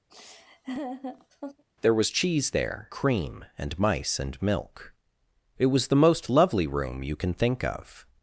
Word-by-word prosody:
There 115 - +4
was 110 -1 +2
cheese 165 -7 +1
there, - - -3
cream, 115 - -2
and 70 0 -8
mice, - - 0
and 70 0 -8
milk. 100 +1 -4 0.6
It 130 - +3
was 130 -1 +2
the 140 - +3
most 165 +1 +5
lovely 120 - +4
room 65 -2 -5
you 75 +2 -6
can 90 -2 -3
think 120 +7 -1
of." - - -8
110 Hz, 140 wpm, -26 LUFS, -, 0.6 s, most